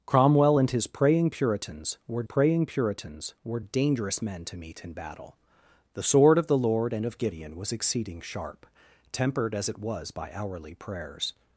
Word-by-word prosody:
Cromwell 145 +2 +6
and 130 -2 +4
his 120 -5 -1
praying 160 +4 +3
puritans 105 - -3
were 120 +1 -4
praying 150 +8 +2
puritans 100 - -5
were 120 0 -5
dangerous 115 -2 -1
men 95 -6 -7
to 90 - -9
meet 80 0 -15
in 85 - -12
battle. - - -13 0.6
"The - - -8
sword 150 +3 +8
of 170 - +1
the 145 -2 +4
Lord 115 -1 0
and 110 0 -3
of 120 -1 -6
Gideon 80 -8 -6
was 100 +5 -5
exceeding 105 -5 -2
sharp, - - -10 0.5
tempered 130 -4 -1
as 100 0 -2
it - - -8
was 110 0 -7
by - - -10
hourly 95 -6 -9
prayers." - - -7
115 Hz, 170 wpm, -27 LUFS, 100-135 Hz, 0.6 s, sword